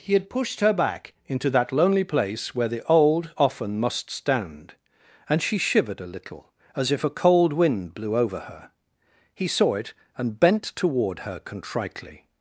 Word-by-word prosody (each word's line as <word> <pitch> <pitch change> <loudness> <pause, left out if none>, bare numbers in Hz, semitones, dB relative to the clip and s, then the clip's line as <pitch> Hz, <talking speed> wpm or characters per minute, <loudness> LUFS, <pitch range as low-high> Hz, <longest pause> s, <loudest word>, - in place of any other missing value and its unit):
He 200 - -3
had 195 0 +2
pushed 255 -3 -3
her 215 +1 +5
back 175 -4 -2
into 135 +1 -2
that 125 -2 +2
lonely 190 +7 +3
place 110 - -3
where 120 -1 0
the 115 0 -6
old 160 +1 +4
often 125 -7 0
must 120 +2 -2
stand, 95 - -3 0.6
and 155 +2 +2
she 210 +2 0
shivered 100 - +1
a 90 - -10
little 90 +1 -14 0.2
as 135 0 0
if 145 - -1
a 150 -1 -2
cold 175 -3 +5
wind 125 - +1
blew 110 +2 -4
over 115 -6 0
her. - - -16 0.6
He - - -4
saw - - +2
it - - -7 0.2
and 115 -3 -4
bent 210 +5 +5
toward 130 - -2
her - - -8
contritely. - - -9
135 Hz, 175 wpm, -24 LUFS, 110-170 Hz, 0.6 s, her